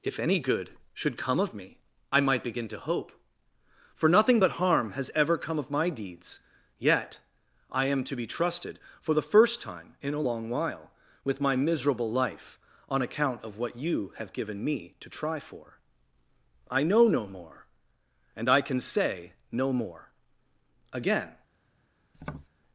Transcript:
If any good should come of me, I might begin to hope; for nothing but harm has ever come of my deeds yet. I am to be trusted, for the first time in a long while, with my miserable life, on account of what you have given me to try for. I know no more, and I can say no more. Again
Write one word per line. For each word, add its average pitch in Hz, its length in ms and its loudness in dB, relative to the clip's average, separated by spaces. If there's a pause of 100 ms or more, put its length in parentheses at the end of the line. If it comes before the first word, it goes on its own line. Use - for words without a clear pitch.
If - 160 -4
any 160 200 0
good 113 320 -2 (220)
should 131 240 -2
come 131 220 0
of 196 140 -2
me, 98 240 -14 (340)
I 139 100 6
might 135 220 2
begin 117 260 -4
to 104 100 -8
hope; 151 320 -4 (840)
for - 160 2
nothing 214 300 6
but 180 240 2
harm 139 300 2
has 127 220 -4
ever 156 220 4
come 160 220 -4
of 139 120 -6
my 156 200 0
deeds 101 500 -10 (380)
yet. 127 420 0 (500)
I 131 180 0
am 139 160 0
to 135 120 -4
be 120 100 -4
trusted, 131 540 -4 (220)
for 156 120 0
the 147 140 2
first 226 320 6
time 87 400 -12
in 143 140 -4
a 151 80 -4
long 117 320 -2
while, 123 400 -4 (320)
with 135 180 -2
my 139 140 2
miserable 131 560 0
life, 117 480 -2 (300)
on 135 120 0
account 127 420 -2
of 101 140 -10
what 117 180 -4
you 123 420 -2
have 107 200 -8
given 104 260 -4
me 117 360 -4
to - 100 -14
try 156 300 -6
for. - 400 -18 (920)
I 131 140 2
know 214 240 6
no 135 180 2
more, 90 400 -14 (680)
and 117 160 0
I 139 100 6
can 131 180 -2
say 117 540 0 (180)
no 131 220 0
more. 95 380 -4 (800)
Again 131 440 -2 (1400)